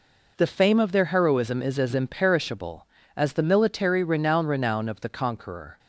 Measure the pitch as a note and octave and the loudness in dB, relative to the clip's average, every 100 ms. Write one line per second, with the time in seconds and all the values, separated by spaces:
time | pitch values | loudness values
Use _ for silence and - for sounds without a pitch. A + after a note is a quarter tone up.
0 | _ _ _ - E3+ - G3 A3 G#3+ G3 | _ _ _ -2 -2 2 4 4 2 0
1 | E3 F#3 E3+ C3 A#2 B2 C3 C3+ C3 C3+ | 2 2 2 2 0 -2 -2 -2 0 0
2 | B2+ - F#3+ E3+ - G#2+ E2+ D#2+ _ _ | -4 0 2 2 -2 -8 -10 -12 _ _
3 | _ - D3 - D#3 G3+ A3 - F#3+ F#3 | _ -4 -2 0 2 2 2 0 0 0
4 | E3+ D#3+ D#3 E3 D#3 C#3+ A#2+ A2 A2 G#2+ | 0 0 2 0 0 0 0 -2 -4 -6
5 | A#2 - B2+ A2+ - F2 D#2 - | -10 -4 -4 -4 -10 -12 -14 -20